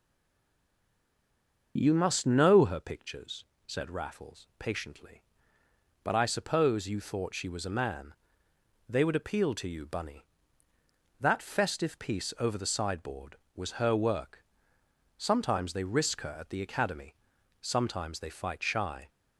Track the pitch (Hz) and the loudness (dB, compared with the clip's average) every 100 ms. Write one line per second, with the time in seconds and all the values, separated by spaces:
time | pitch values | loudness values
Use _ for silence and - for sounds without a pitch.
0 | _ _ _ _ _ _ _ _ _ _ | _ _ _ _ _ _ _ _ _ _
1 | _ _ _ _ _ _ _ - 127 160 | _ _ _ _ _ _ _ 2 4 6
2 | 180 - 135 127 160 202 113 82 - 76 | 4 2 4 6 10 10 8 0 -6 -10
3 | - 71 71 - _ _ - - 76 90 | -10 -12 -12 -14 _ _ -8 -6 -6 -6
4 | 73 - 71 - - _ - 104 87 71 | -8 -10 -18 -18 -20 _ -4 -4 -8 -14
5 | - - _ _ _ _ _ _ _ _ | -20 -20 _ _ _ _ _ _ _ _
6 | - 107 117 - - 160 151 110 92 104 | -2 0 2 -2 0 4 4 2 -2 -6
7 | - 101 90 - 92 87 90 110 123 73 | -4 -4 -4 -6 -6 -6 -4 -2 -2 -4
8 | 71 - _ _ _ _ _ _ - 123 | -12 -20 _ _ _ _ _ _ -2 2
9 | 160 156 - 208 185 117 92 82 73 87 | 2 2 -2 2 2 0 -4 -6 -6 -6
10 | 78 71 _ _ _ _ _ _ _ _ | -6 -14 _ _ _ _ _ _ _ _
11 | _ _ 143 214 - - 202 - 160 - | _ _ 2 2 0 0 2 0 -4 -4
12 | - 98 - - 117 104 95 - 104 90 | -4 -4 -4 -2 -2 0 -2 0 -2 -2
13 | 71 67 67 - _ - 92 - 117 110 | -6 -10 -14 -20 _ -8 -8 0 2 4
14 | 113 95 69 - _ _ _ _ _ _ | 2 0 -6 -18 _ _ _ _ _ _
15 | _ _ - 233 - 98 87 95 92 127 | _ _ 2 2 2 0 0 -4 0 0
16 | 156 - 76 76 82 95 98 - 113 76 | 0 -4 -8 -10 -8 -6 -4 -2 -2 -2
17 | - _ _ _ _ _ - 123 120 92 | -12 _ _ _ _ _ -2 0 0 -2
18 | 80 80 80 - 90 78 - 113 92 67 | -6 -8 -10 -6 -6 -4 -2 -2 -4 -8
19 | 67 _ _ | -16 _ _